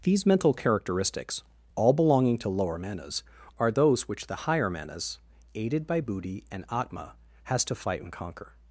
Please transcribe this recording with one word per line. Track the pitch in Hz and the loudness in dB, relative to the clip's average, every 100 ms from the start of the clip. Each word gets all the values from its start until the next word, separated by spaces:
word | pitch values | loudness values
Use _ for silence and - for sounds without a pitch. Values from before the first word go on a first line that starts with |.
These | - 196 | 2 4
mental | 196 190 160 | 4 6 4
characteristics | 131 123 104 - 92 95 - - - - - _ | 4 2 2 0 -2 -2 -4 -10 -12 -12 -20 _
all | - 113 | 2 4
belonging | 143 160 135 127 117 | 4 4 6 4 2
to | 104 | -2
Lower | 95 92 82 | 0 -2 -2
Manas, | 95 95 71 - - - - - | -6 -10 -10 -12 -12 -20 -20 0
are | 117 | 0
those | 113 147 123 - | 4 4 4 0
which | 101 - | -8 -8
the | 95 - | -6 -2
Higher | 160 101 | 0 0
Manas, | 85 76 80 - - - - - | -2 -8 -10 -10 -12 -18 -20 -12
aided | 110 113 156 156 | -6 -4 -4 -2
by | 170 | -4
Buddhi | 120 95 90 98 - | -2 -6 -6 -10 -10
and | 98 - | -12 -6
Atma, | 117 - 92 78 - - - | -4 -4 -8 -12 -18 -20 -20
has | - 127 | -4 -2
to | - | -2
fight | 127 - 90 | -4 -2 -4
and | 90 | -6
conquer. | - 87 - - - - | -10 -12 -12 -18 -20 -20